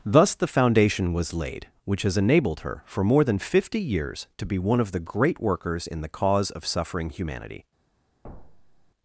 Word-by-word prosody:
Thus - - +7
the - - -2
foundation 105 -7 +3
was 85 0 -3
laid, 80 -7 -7 0.2
which 100 -2 -2
has 100 +1 0
enabled 105 - +3
her, - - -8
for - - -3
more 135 +9 +6
than 115 -8 0
fifty 190 - 0
years, 80 - -4
to - - -6
be 100 - -2
one 105 +7 +1
of 105 -5 -1
the 95 - -2
great 85 - 0
workers 85 0 -3
in 80 -2 -8
the 80 - -8
cause 100 +3 +1
of - - -13
suffering 80 0 -3
humanity. 75 -10 -9
95 Hz, 180 wpm, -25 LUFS, 85-115 Hz, 0.2 s, Thus